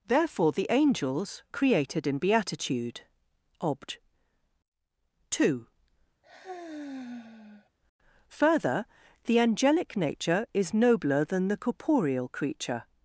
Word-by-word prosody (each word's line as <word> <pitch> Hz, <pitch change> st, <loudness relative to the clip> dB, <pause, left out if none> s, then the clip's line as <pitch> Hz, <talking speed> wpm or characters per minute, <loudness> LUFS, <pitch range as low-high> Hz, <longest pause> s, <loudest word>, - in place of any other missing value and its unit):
Therefore 245 Hz, -, +2 dB
the 195 Hz, -, -3 dB
angels 205 Hz, -, +1 dB
created 160 Hz, -, +1 dB
in 140 Hz, 0 st, -1 dB
beatitude. 160 Hz, -, -1 dB, 0.6 s
Obj. -, -, -5 dB, 1.3 s
Two: 120 Hz, -3 st, +1 dB, 2.6 s
Further, 310 Hz, 0 st, +2 dB, 0.4 s
the 235 Hz, -1 st, +3 dB
angelic 235 Hz, -, +3 dB
nature 170 Hz, +4 st, -1 dB
is 200 Hz, 0 st, -1 dB
nobler 215 Hz, -, +3 dB
than 185 Hz, +3 st, -1 dB
the 205 Hz, 0 st, -1 dB
corporeal 235 Hz, -, -1 dB
creature. -, -, -6 dB
200 Hz, 85 wpm, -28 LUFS, 145-240 Hz, 2.6 s, the